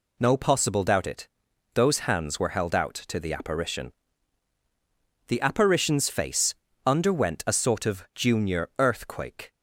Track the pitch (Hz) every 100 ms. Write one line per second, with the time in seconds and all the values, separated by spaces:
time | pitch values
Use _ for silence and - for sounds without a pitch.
0 | _ _ 120 131 - 135 - 101 95 98
1 | 85 - - _ _ _ _ - 131 147
2 | - 92 76 - 87 101 87 92 76 -
3 | - 90 78 73 - 80 82 - 64 _
4 | _ _ _ _ _ _ _ _ _ _
5 | _ _ - 120 135 - 202 175 - 143
6 | - - 69 - - - _ _ - 147
7 | 190 175 92 80 - 104 - 110 113 95
8 | - - 123 110 101 87 82 - 131 113
9 | - - 65 - - _